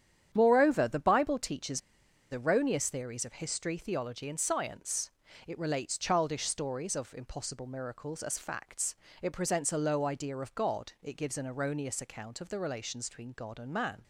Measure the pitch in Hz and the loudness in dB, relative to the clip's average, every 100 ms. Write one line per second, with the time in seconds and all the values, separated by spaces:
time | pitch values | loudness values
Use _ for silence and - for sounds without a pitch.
0 | _ _ _ 214 233 247 294 240 120 147 | _ _ _ 6 8 10 8 6 2 4
1 | 180 220 294 277 - 139 - 135 _ _ | 6 6 4 0 -2 -6 -4 -6 _ _
2 | _ _ _ 127 131 208 285 160 - 135 | _ _ _ -2 4 4 4 2 0 -4
3 | 123 120 120 - - - 175 165 - 160 | -6 -6 -8 -6 -6 -4 -2 -4 -2 -2
4 | 120 120 139 156 - 320 139 - - - | -2 -6 -6 -2 0 0 -2 -6 -4 -4
5 | - _ _ - - 170 160 143 - - | -4 _ _ -18 -10 -4 0 0 -2 -4
6 | - 175 156 147 - - 139 127 180 147 | 2 4 4 0 -4 -2 -2 -2 -2 -4
7 | 120 123 123 143 - 127 127 131 123 117 | -4 -12 -10 -8 -8 -8 -8 -6 -8 -8
8 | 147 160 - - - - - - - - | -8 -6 -6 -6 -6 -8 -8 -4 -4 -4
9 | - - 180 170 180 170 143 156 151 147 | -20 -6 -6 -2 0 2 2 0 2 2
10 | 143 143 143 131 135 - 214 107 117 - | 0 -2 -4 -6 -8 -2 0 0 -6 -12
11 | 147 127 147 147 131 127 139 147 135 - | -12 -6 -4 -4 -6 -2 -2 0 -2 -6
12 | 135 - 110 120 175 202 170 120 - 120 | -8 -10 -10 -10 -6 -4 -2 -4 -6 -8
13 | - - 120 123 110 117 123 175 185 107 | -8 -8 -12 -8 -10 -8 -6 -4 -4 -6